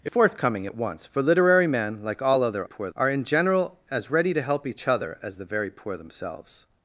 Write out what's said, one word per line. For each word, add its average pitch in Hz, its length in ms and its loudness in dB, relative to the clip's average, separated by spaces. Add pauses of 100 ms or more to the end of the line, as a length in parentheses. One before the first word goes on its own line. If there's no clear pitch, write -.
It - 80 -8
forthcoming 127 600 2
at 98 100 -10
once; 107 320 -6
for 139 160 -2
literary 180 440 6
men, 110 360 -2
like 107 180 -4
all 135 220 4
other 101 220 -2
poor, 95 320 -8
are 131 120 0
in 139 140 -2
general 180 560 0 (100)
as 123 220 -6
ready 170 220 2
to 156 80 0
help 143 260 -2
each - 200 -6
other 95 360 -2
as 95 140 -10
the 95 80 -10
very 104 260 -4
poor 95 260 -10
themselves. - 720 -12 (180)